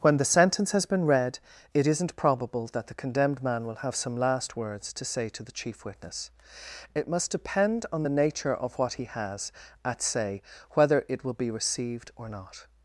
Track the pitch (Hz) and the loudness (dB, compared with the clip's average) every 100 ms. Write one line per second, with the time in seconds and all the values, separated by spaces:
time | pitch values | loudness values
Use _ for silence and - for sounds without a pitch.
0 | - 147 139 175 185 - 202 202 - 190 | 6 6 4 6 6 4 0 0 2 0
1 | 160 135 127 - _ - - 147 143 156 | 4 4 2 -4 _ -20 -2 2 4 2
2 | 175 - 151 127 123 120 113 120 - - | -2 2 2 2 -2 -4 -4 -6 -6 -8
3 | 135 123 143 135 127 117 113 110 131 - | -2 2 2 2 -2 -2 -4 -4 -4 -4
4 | 127 120 127 131 - 120 110 104 - - | -4 0 0 0 -4 -6 -6 -6 -10 -10
5 | 127 131 113 - 107 - 120 - - 95 | -6 -4 -6 -8 -12 -10 -10 -8 -12 -12
6 | 87 - - _ - - - - - 151 | -12 -12 -12 _ -20 -18 -16 -16 -6 -6
7 | 143 170 - 180 - 196 208 226 - 160 | -2 -2 -2 -4 -2 2 2 2 -2 -2
8 | 151 143 151 - 143 123 123 - 123 - | 2 4 2 2 -2 -2 -2 -2 -2 -2
9 | 120 120 104 101 - - - - 127 120 | -8 -6 -6 -6 -10 -12 -20 -6 -6 -2
10 | - 123 104 98 - - - - 147 147 | -2 0 -2 -4 -10 -20 -2 4 6 6
11 | - 131 131 117 120 110 - - 120 117 | 2 -4 -4 -4 -4 -2 -4 -4 -4 -8
12 | - - 113 104 92 - - _ | -12 -14 -12 -10 -12 -18 -20 _